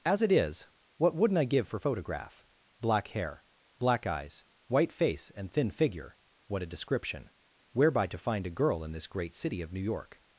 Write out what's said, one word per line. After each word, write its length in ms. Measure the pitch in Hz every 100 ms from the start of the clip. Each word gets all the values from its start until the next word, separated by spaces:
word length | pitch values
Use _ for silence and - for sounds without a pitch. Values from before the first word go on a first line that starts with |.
As 200 | 156 202
it 80 | 214
is, 340 | 180 78 76 - _ _ _
what 160 | 165
would'nt 240 | 160 214 185
I 80 |
give 220 | 131 135 104
for 100 | 107
photograph. 680 | 147 107 87 76 - - _ _ _ _
Black 280 | 113 107 -
hair, 360 | 113 82 71 _ _ _ _
black 280 | 123 120 98
eyes, 380 | 76 73 - - _ _
white 260 | 127 165
face 360 | - 151 73 -
and 200 | - 98
thin 180 | - 120
figure! 440 | - 151 87 64 _ _ _ _
what 140 | 101
a 40 | 87
description 640 | 85 - 127 - 73 - _ _ _ _
whereby 340 | 117 151 127 95
to 100 | -
find 280 | - 107 90
a 40 |
girl 340 | 85 147 85
in 100 | 78
this 120 | 80 -
great 280 | 98 87 -
city 260 | 160 95
of 120 | 80
New 60 | 95
York. 400 | 101 92 - - _